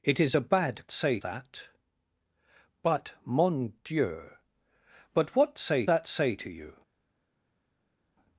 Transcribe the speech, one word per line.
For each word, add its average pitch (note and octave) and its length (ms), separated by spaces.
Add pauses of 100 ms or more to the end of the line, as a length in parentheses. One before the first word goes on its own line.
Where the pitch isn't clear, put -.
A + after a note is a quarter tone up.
It C#3 160
is D3 160
a D3 60
bad C#3+ 500
say, B2 300
that." G2 500 (1160)
"But, - 320 (100)
mon C3+ 480 (100)
Dieu!" G#2 540 (760)
"But D#3 220
what C#4+ 220
say C3 300
that E3 200
say B2+ 300
to - 140
you? D#2 260 (1600)